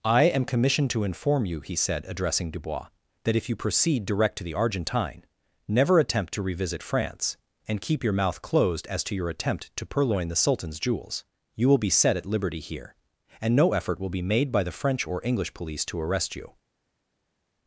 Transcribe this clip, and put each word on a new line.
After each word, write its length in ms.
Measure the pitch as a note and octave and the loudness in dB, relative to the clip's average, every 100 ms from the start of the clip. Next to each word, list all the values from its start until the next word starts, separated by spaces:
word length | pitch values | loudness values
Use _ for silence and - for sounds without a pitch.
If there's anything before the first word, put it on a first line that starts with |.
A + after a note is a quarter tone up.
"I 180 | A2 A#2+ | 4 6
am 220 | D#3+ C#3 | 6 4
commissioned 440 | A#2+ A#2+ C3 - C#3 | 0 2 2 2 0
to 120 | A#2 | 0
inform 420 | G2+ F2+ C#3+ C#3+ | 0 0 0 2
you," 140 | G2 D#2+ | 0 -2
he 160 | - | -4
said, 300 | E2+ - D#2+ D#2 | -2 0 -2 -4
addressing 420 | E2+ F2 - E2+ | -2 -2 0 -2
Dubois, 380 | D#2+ D2+ C#2+ - _ _ _ | -4 -6 -6 -8 _ _ _
"that 120 | - | 0
if 120 | A2 - | 0 -2
you 80 | |
proceed 480 | A2 G#2+ - E3+ C3+ | -4 0 2 2 0
direct 320 | G2+ G2+ G#2+ - | 0 2 2 0
to 40 | |
the 120 | F2 | -6
Argentine, 720 | D#2 A2+ G2 E2 B2 E2 - _ _ _ _ - | -2 0 0 -2 -2 -4 -8 _ _ _ _ 0
never 320 | A2 D3 F3+ | 2 6 4
attempt 340 | C#3+ A2+ F#2+ | 4 0 -2
to 80 | - | -4
revisit 400 | F#2+ F2 F#2 E2+ | -4 -2 -2 -4
France, 560 | - C3 A2 - - - _ _ - | -2 -2 -2 -4 -6 -6 _ _ -6
and 160 | G#2+ | -4
keep 200 | - D#3 | -2 0
your 100 | A2+ | 2
mouth 280 | G2 F#2+ - | 2 0 -2
closed 460 | - D#3+ G2+ E2 - | 0 2 4 0 -4
as 160 | F#2+ | -6
to 120 | - | -4
your 140 | G2 F2 | -4 -4
attempt 400 | E2 C#3+ F#2 - - | -2 -2 -4 -6 -10
to 80 | |
purloin 420 | - - C3+ G2+ E2+ | -4 0 2 2 0
the 80 | |
Sultan's 440 | E2+ - C3 E2+ D2+ | 0 0 0 -4 -4
jewels, 440 | B2 F#2 - - _ _ _ | -2 -2 -4 -10 _ _ _
you 140 | - B2+ | 0 4
will 80 | C#3 | 4
be 140 | G#2+ | 4
set 260 | - C#3 F#2 | 2 2 2
at 80 | |
liberty 360 | F#2 G#2 F#2+ D#2+ | -2 -2 -2 -4
here, 340 | - D2 A1+ _ _ _ _ - | -8 -10 -10 _ _ _ _ -4
and 160 | A2+ | 2
no 180 | A#2+ F3 | 4 4
effort 260 | G2 - E2 | 2 -2 -4
will 100 | F#2+ | -2
be 140 | F2+ | -2
made 280 | F2 A2 C#3 | 0 0 2
by 120 | A#2 | 0
the 80 | F2 | 0
French 340 | - C#3 C3 | -2 -2 -2
or 160 | - F2 | -2 -4
English 300 | B2 A#2 F2 | -2 -2 -2
police 320 | - E2 D2+ | -6 -6 -4
to 160 | - F2 | -4 -4
arrest 340 | D#2+ F#2+ - | -2 0 -2
you. 180 | - - _ _ _ _ _ _ _ _ _ _ _ | -6 -12 _ _ _ _ _ _ _ _ _ _ _